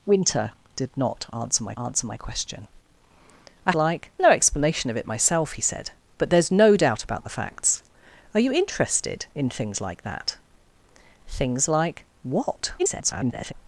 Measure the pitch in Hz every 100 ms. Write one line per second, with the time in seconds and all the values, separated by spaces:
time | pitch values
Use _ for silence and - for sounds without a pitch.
0 | - 202 175 120 107 - _ - 131 -
1 | 123 - - 117 117 - 107 110 120 120
2 | 117 113 - - - - 107 - _ _
3 | _ _ - - - _ - 165 156 170
4 | - - 359 185 - 147 147 - - 113
5 | - 110 - 165 156 - - 98 - -
6 | _ - 160 175 165 190 220 208 147 107
7 | - 110 - - 104 - - - _ _
8 | - - - 214 254 294 403 - 127 -
9 | - 92 - 147 131 - 107 101 95 87
10 | 104 - - - _ _ _ _ _ -
11 | - _ - - 131 123 139 156 170 -
12 | - _ 127 165 285 - - - 359 -
13 | - - 127 - - -